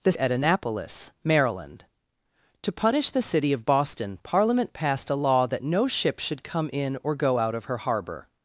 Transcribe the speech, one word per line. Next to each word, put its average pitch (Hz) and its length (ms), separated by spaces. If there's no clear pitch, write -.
The 185 140
at 127 140
Annapolis, 123 800
Maryland. 110 640
To - 100
punish 254 380
the 262 120
city 147 300
of 120 140
Boston, 135 560
Parliament 226 520
passed 139 360
a 143 60
law 135 320
that 117 160
no 170 240
ship - 320
should - 240
come 156 280
in 135 300
or 147 140
go 135 240
out 113 160
of 113 100
her 123 120
harbor. 90 500